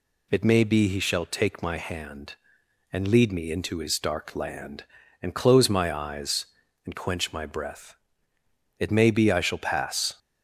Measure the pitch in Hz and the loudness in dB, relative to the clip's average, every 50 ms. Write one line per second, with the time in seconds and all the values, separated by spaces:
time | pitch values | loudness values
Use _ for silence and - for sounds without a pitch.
0 | _ _ _ _ _ _ - 90 95 110 113 113 113 104 110 110 107 95 95 98 | _ _ _ _ _ _ -2 0 4 4 4 4 4 4 4 2 2 2 0 -2
1 | - - - 90 85 - - - 110 101 - - - 85 82 80 - - 87 80 | -2 -2 -2 -2 -4 -4 -2 -2 -2 -2 -2 -4 -6 -4 -4 -6 -6 -8 -10 -10
2 | 76 71 71 71 71 - - _ _ _ _ _ _ _ _ _ _ _ - 95 | -10 -12 -14 -14 -16 -16 -18 _ _ _ _ _ _ _ _ _ _ _ -6 -4
3 | 95 101 107 120 120 107 95 87 80 80 80 92 87 - 92 82 78 76 - - | 0 4 4 4 4 4 0 -6 -4 -4 -6 -6 -4 -6 -6 -6 -4 -4 -4 -4
4 | - 78 76 80 - - - 78 76 76 73 76 - 71 71 - - _ - - | -2 -4 -4 -4 -8 -10 -8 -8 -8 -6 -8 -12 -12 -14 -14 -16 -18 _ -20 -20
5 | _ _ _ _ - 90 - - - 127 127 131 120 - 101 92 87 82 73 76 | _ _ _ _ -10 -8 -8 2 4 8 8 8 6 6 2 0 0 0 -2 -4
6 | 73 73 73 73 71 - - - - _ _ _ _ _ _ _ _ 92 85 - | -6 -8 -8 -8 -6 -4 -6 -6 -6 _ _ _ _ _ _ _ _ -14 -12 -8
7 | - 98 90 87 - - - 80 78 73 73 80 71 73 - - - - - _ | -4 -4 -2 -2 -4 -6 -6 -8 -8 -6 -6 -8 -8 -8 -10 -14 -20 -20 -20 _
8 | _ _ _ _ _ _ _ _ _ _ _ _ _ _ _ _ 90 - 104 110 | _ _ _ _ _ _ _ _ _ _ _ _ _ _ _ _ -2 2 4 6
9 | 113 113 107 113 110 104 92 87 85 - 92 85 - - 87 76 65 - - - | 6 6 6 6 4 4 4 2 0 -2 -4 -4 -4 -4 -2 -2 -4 -4 -6 -6
10 | - - - _ _ _ _ _ | -6 -6 -8 _ _ _ _ _